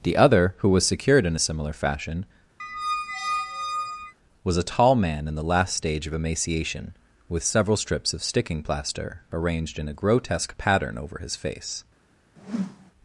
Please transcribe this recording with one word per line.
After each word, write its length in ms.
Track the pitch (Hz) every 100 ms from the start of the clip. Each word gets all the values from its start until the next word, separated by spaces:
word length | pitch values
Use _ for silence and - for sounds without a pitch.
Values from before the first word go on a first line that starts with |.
The 140 | 87 82
other, 380 | 135 104 90 -
who 120 | 98
was 160 | 92
secured 400 | - 98 - 139
in 100 | 87
a 60 | 80
similar 340 | - 78 76
fashion, 520 | - 71 73 - 82 - _ _ _ 1077 1077 1077 1077 1077 1077 1077 1077 1077 1077 1077 1077 1077 1077 1077 _ _ _
was 120 | 98 87
a 60 |
tall 320 | - - 123
man 320 | 127 87 76 76
in 80 |
the 80 | 76
last 320 | 80 90 92
stage 320 | - 82 78 78
of 80 |
emaciation, 800 | 80 80 82 - 80 78 - - - _ _ _
with 140 | 85
several 340 | - 113 101
strips 380 | 107 - 76 -
of 100 | 78
sticking 400 | - 123 - 80
plaster 600 | 76 73 - - - - _
arranged 460 | 85 85 82 80 -
in 100 | 76
a 40 |
grotesque 640 | 73 98 123 - 90 - -
pattern 400 | - 98 71 55
over 200 | 73 -
his 160 | 85
face. 500 | - 71 - - - _ _ _ _ _ - 190 220 185 - - _